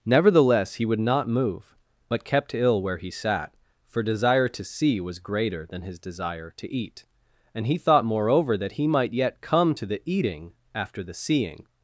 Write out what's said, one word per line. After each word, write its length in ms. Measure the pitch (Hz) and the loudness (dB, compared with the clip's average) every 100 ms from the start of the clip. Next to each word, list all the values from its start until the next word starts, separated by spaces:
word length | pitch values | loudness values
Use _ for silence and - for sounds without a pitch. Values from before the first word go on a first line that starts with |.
Nevertheless 680 | 110 131 196 170 127 117 95 | 4 6 8 6 6 4 0
he 100 | - | -4
would 140 | 117 110 | -2 0
not 280 | 110 135 117 | 0 0 0
move, 480 | 117 120 87 - _ _ _ _ | 0 0 -4 -14 _ _ _ _
but 140 | 117 | -8
kept 320 | - 139 - | 0 -2 -2
ill 260 | 120 123 107 | 0 2 2
where 160 | 95 87 | -2 -6
he 140 | 90 | -8
sat, 420 | - 110 95 76 _ _ _ _ | -6 -2 -2 -4 _ _ _ _
for 140 | 117 | -4
desire 460 | 110 107 120 131 123 | -2 0 2 2 0
to 160 | - | -4
see 360 | 98 - 151 107 | -12 -2 0 0
was 200 | 87 87 | -4 -10
greater 460 | 90 104 113 85 | -6 -4 -2 -6
than 180 | 80 90 | -10 -10
his 160 | 90 87 | -10 -12
desire 520 | 95 85 85 85 82 - | -12 -8 -8 -8 -14 -14
to 140 | - | -8
eat, 340 | 131 107 - _ _ _ _ _ | -6 -8 -12 _ _ _ _ _
and 140 | 117 113 | -6 -2
he 100 | 151 | 0
thought 280 | - 151 | 4 4
moreover 520 | 113 110 107 143 143 104 | 4 0 4 2 2 -2
that 160 | 98 | -2
he 140 | - 151 | -2 0
might 260 | 147 123 | 2 0
yet 280 | 120 127 - | -2 -2 -4
come 340 | - 160 170 | 0 2 2
to 120 | 143 98 | 0 -4
the 160 | 104 - | -6 -2
eating 460 | 190 123 78 85 _ _ | -2 -2 -4 -14 _ _
after 300 | 110 95 - | -8 -8 -8
the 100 | 87 | -10
seeing. 520 | 82 - 151 92 78 - _ | -10 -2 0 -2 -8 -20 _